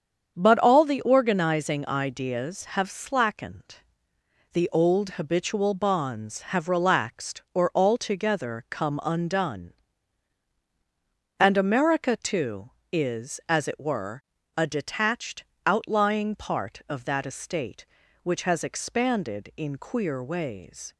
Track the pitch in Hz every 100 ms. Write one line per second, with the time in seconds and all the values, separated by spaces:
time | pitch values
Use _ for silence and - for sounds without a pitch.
0 | _ _ _ - 196 226 240 269 311 269
1 | 233 262 233 196 165 156 147 147 143 139
2 | 139 127 131 120 131 - - - 190 -
3 | - 269 220 - - 92 - - _ _
4 | _ _ _ _ _ 175 175 165 170 185
5 | 202 - 147 170 - 214 202 190 202 185
6 | 135 110 107 - - 185 160 180 180 160
7 | 113 - - - _ 180 175 - 190 240
8 | - 190 214 202 120 113 - - 156 147
9 | - 165 170 190 175 98 87 _ _ _
10 | _ _ _ _ _ _ _ _ _ _
11 | _ _ _ _ 196 196 196 233 311 320
12 | - 226 - 190 131 101 117 _ _ 170
13 | 135 117 123 - - 160 147 - 147 127
14 | 95 123 _ _ _ - 156 147 - -
15 | 214 240 - - _ _ 165 208 - 214
16 | 208 214 208 208 - 151 98 - - 139
17 | 123 139 135 - - 170 117 - - _
18 | _ _ 175 175 190 165 143 - - 233
19 | 254 233 143 104 - - 151 139 - 247
20 | 185 131 127 175 151 98 85 - -